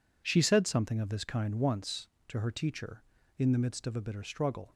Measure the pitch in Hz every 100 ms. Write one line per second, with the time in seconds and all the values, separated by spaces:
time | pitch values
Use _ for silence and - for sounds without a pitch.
0 | _ _ - 170 147 214 185 127 104 110
1 | 104 107 - 120 107 107 139 104 - -
2 | - _ - 113 117 - 156 - - 113
3 | _ _ _ - 131 123 123 - 127 117
4 | 107 104 101 - 143 104 98